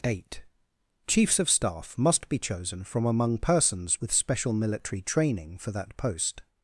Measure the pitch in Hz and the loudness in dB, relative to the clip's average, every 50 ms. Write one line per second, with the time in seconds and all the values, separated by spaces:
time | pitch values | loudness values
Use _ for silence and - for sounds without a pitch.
0 | - 120 110 90 - _ - - - - _ _ _ _ _ _ _ _ _ _ | 0 -2 -4 -4 -6 _ -14 -16 -16 -18 _ _ _ _ _ _ _ _ _ _
1 | _ - - 220 226 - - - 180 - - - - 101 85 80 - - - - | _ 2 4 4 4 4 4 2 2 2 2 2 2 0 -2 -4 -12 -10 -2 2
2 | 123 165 165 - - - 156 - - - 104 90 92 - 87 90 95 - - 120 | 4 4 4 2 0 -2 -4 -4 -2 -4 -6 -6 -6 -8 -8 -8 -12 -4 -2 0
3 | 113 117 113 113 120 117 117 110 - - 175 165 - - 104 92 90 87 - - | 2 2 2 2 2 2 0 0 2 4 4 6 4 2 2 -2 -2 -2 -2 -2
4 | 120 113 - - - - 131 - - 127 110 107 110 107 104 - - - - 95 | 0 0 0 0 0 0 -2 0 0 0 0 2 0 0 -2 -4 -6 -8 -8 -6
5 | 92 - - 156 156 151 120 90 80 78 87 90 - 117 98 104 95 - - - | -6 -2 0 2 2 2 0 -2 -6 -10 -14 -10 -10 -6 -6 -6 -8 -8 -8 -4
6 | - 123 87 82 - - - - - _ _ _ | -4 -4 -2 -2 -4 -6 -6 -10 -20 _ _ _